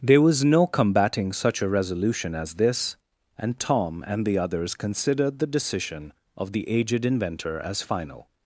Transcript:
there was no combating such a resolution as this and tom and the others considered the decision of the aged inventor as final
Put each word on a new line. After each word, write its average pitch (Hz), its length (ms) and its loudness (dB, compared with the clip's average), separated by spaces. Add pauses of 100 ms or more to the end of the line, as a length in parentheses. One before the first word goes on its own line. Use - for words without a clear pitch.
there 135 160 8
was 151 240 6
no 151 220 6
combating 101 640 2
such - 300 -2
a 101 80 0
resolution 95 640 0
as 80 220 -6
this 117 400 0 (420)
and 123 220 -4
tom 87 480 -2
and 104 180 -4
the 104 100 0
others 87 380 -2
considered 139 640 -2
the 151 80 0
decision 87 680 -6 (220)
of 98 180 -6
the 107 140 -4
aged 117 380 0
inventor 85 540 -2
as - 240 -6
final 76 480 -8 (140)